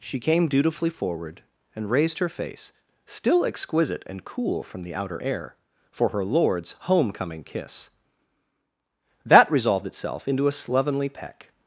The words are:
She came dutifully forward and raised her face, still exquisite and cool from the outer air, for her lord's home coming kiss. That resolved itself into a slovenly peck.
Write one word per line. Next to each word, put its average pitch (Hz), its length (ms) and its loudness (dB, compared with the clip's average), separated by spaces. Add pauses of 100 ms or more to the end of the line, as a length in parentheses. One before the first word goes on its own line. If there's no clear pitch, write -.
She - 160 -6
came 160 300 2
dutifully 151 400 0
forward 85 540 -6 (320)
and 107 160 -4
raised 156 260 2
her 180 100 0
face, - 460 -10 (320)
still 339 400 0
exquisite 127 640 -2
and 95 180 -10
cool 147 380 -4
from - 180 -10
the 87 140 -8
outer 92 280 -6
air, 95 360 -6 (320)
for 117 200 2
her 101 140 -2
lord's 101 480 0 (100)
home 160 300 2
coming 82 300 -8
kiss. - 480 -10 (1400)
That 175 240 10
resolved 107 380 2
itself - 400 -6
into 135 180 0
a 143 60 2
slovenly 139 560 -2
peck. - 420 -14 (160)